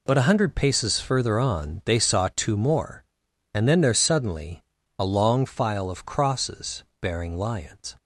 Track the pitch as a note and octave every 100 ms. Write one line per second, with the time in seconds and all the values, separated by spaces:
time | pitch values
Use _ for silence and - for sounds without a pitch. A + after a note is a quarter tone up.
0 | - C3+ B2+ G#3 F#3+ - C#3+ - A#2 -
1 | - C3 A#2+ G#2+ C3 E2+ D2+ F2+ - A2+
2 | - G2+ F#2 - - G#2 A#2 D3+ - -
3 | _ _ _ _ _ G#2 A#2 F3 C#3 G#2+
4 | - D#3+ A#2 D#2+ D#2+ F2 _ _ _ -
5 | F#2+ G2 G#2+ B2 B2+ - A2+ G#2 F#2 F2+
6 | - - C#3 C3 - - - - _ _
7 | F#2+ F2 E2+ E2+ A2+ A2 D2+ - - -